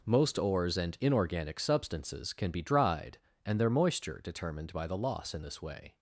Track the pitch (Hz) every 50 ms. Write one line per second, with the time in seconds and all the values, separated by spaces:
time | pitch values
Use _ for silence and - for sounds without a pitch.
0 | _ 110 110 131 151 143 - - 82 101 95 92 87 90 87 92 87 85 82 -
1 | 127 143 139 113 92 80 87 85 78 76 80 - - - 147 151 - - - 78
2 | 76 - - - - - - - 104 90 82 87 76 - 139 143 135 95 82 76
3 | - - - - _ _ _ _ _ 104 107 107 117 113 120 143 175 180 - -
4 | - - 69 - - 87 82 - 90 82 76 76 80 87 - 82 80 82 92 95
5 | 113 135 123 - - - - 82 73 73 - - 85 78 71 - - - _ _